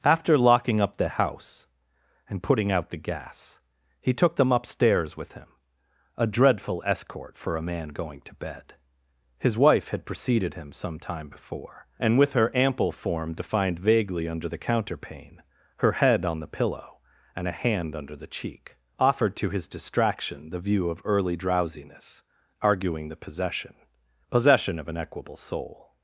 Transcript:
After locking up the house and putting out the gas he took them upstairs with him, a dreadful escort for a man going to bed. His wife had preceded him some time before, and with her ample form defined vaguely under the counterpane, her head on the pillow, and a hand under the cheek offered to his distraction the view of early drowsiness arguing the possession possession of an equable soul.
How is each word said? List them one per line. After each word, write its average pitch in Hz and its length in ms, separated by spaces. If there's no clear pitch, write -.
After 160 320
locking 123 460
up 101 160
the 85 120
house - 580
and 98 140
putting 101 300
out 87 180
the 82 80
gas - 600
he 127 160
took - 200
them 131 160
upstairs 104 640
with 78 180
him, - 140
a 120 80
dreadful 110 640
escort 71 500
for 85 180
a 80 60
man 82 280
going 76 320
to - 120
bed. - 400
His 113 220
wife 131 300
had 90 180
preceded 98 480
him 73 160
some 80 260
time 80 320
before, - 580
and 113 180
with 139 140
her 113 240
ample 127 380
form 80 400
defined 92 440
vaguely 98 480
under 82 220
the - 100
counterpane, - 840
her 110 160
head 117 300
on 82 160
the 76 80
pillow, - 520
and 90 100
a 87 120
hand 87 360
under 73 220
the 73 120
cheek - 500
offered 131 380
to 98 140
his 90 180
distraction 82 840
the 87 100
view 95 300
of 82 140
early 98 320
drowsiness 85 840
arguing 87 460
the 78 80
possession 87 580
possession 117 500
of 78 80
an 80 80
equable 73 400
soul. - 540